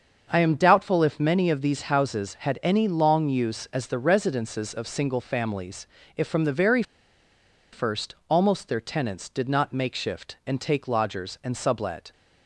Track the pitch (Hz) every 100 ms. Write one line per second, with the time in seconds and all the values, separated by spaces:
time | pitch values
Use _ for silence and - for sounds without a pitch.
0 | _ _ - 170 165 147 180 196 - 180
1 | 156 - 151 185 180 143 143 139 - 143
2 | 139 110 101 - 143 131 170 208 220 165
3 | 156 156 151 131 113 110 - 135 - 127
4 | 139 202 196 131 113 - 107 - 117 -
5 | 143 123 - 123 113 101 90 - - -
6 | - - 156 165 151 135 196 247 208 _
7 | _ _ _ _ _ _ _ - 117 107
8 | - - _ 165 202 190 - 113 - 160
9 | 120 92 - - 127 139 - 131 127 -
10 | 110 87 - - - 135 - 147 - 113
11 | 107 98 92 - 127 120 139 113 101 78
12 | - _ _ _